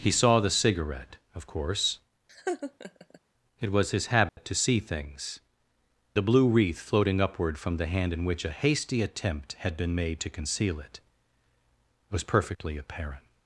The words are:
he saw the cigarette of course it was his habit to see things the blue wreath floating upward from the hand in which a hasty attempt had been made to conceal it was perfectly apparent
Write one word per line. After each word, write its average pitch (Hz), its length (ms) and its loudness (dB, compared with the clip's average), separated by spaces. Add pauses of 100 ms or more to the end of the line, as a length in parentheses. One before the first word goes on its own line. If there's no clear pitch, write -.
he 107 80 2
saw 117 300 6
the 101 100 2
cigarette 82 680 -2 (180)
of 87 100 -14
course - 540 -4 (1600)
it 107 100 -4
was 98 220 2
his 104 140 -2
habit 110 380 2
to 95 100 -6
see 120 260 2
things 71 580 -10 (760)
the 104 60 2
blue 123 260 6
wreath 110 320 4
floating 98 400 2
upward 85 400 0
from 87 160 -4
the 82 120 -2
hand 90 260 0
in 82 100 -4
which 90 220 -2
a 78 120 -6
hasty 139 440 0
attempt 85 580 -4
had 87 160 -4
been 85 200 -2
made 82 260 -2
to - 160 -8
conceal 80 420 -2
it - 220 -18 (1080)
was 90 140 -2
perfectly 87 540 0
apparent 73 500 -10 (180)